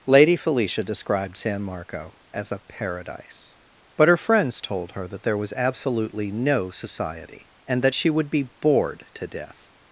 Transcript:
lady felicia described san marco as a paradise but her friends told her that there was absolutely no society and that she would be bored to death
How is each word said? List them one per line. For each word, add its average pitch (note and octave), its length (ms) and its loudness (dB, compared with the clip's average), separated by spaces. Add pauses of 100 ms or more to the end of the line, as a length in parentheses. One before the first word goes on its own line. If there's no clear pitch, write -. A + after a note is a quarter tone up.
lady D3 280 8
felicia B2 480 0
described G2 540 -2
san G2+ 240 -2
marco F2+ 560 -10 (160)
as G2+ 180 -4
a G2 120 -6
paradise - 920 -8 (420)
but D#3 100 8
her F3 80 6
friends F#3 460 2
told F2+ 300 -6
her F#2+ 140 -6
that F#2 180 -12
there A2 120 2
was G#2 160 -2
absolutely A2+ 800 -2
no A#2 380 0
society E2 800 -6 (180)
and B2+ 140 0
that C3 120 2
she - 160 0
would D3+ 220 0
be C#3 220 -2 (100)
bored A#2 540 2
to F2+ 100 -8
death - 460 -14 (200)